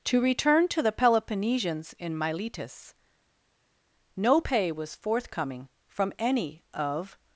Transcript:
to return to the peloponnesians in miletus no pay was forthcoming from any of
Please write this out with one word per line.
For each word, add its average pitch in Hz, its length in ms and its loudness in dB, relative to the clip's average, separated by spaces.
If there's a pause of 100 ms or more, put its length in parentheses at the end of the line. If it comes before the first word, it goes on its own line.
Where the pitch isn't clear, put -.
to 247 140 2
return 294 500 4
to - 120 0
the 226 100 2
peloponnesians 214 1080 0
in 165 180 -6
miletus 160 800 -6 (1200)
no 240 240 4
pay 220 320 0
was 156 240 -8
forthcoming 143 720 -4 (200)
from 196 300 -2
any 214 460 -2 (100)
of 151 440 -4 (160)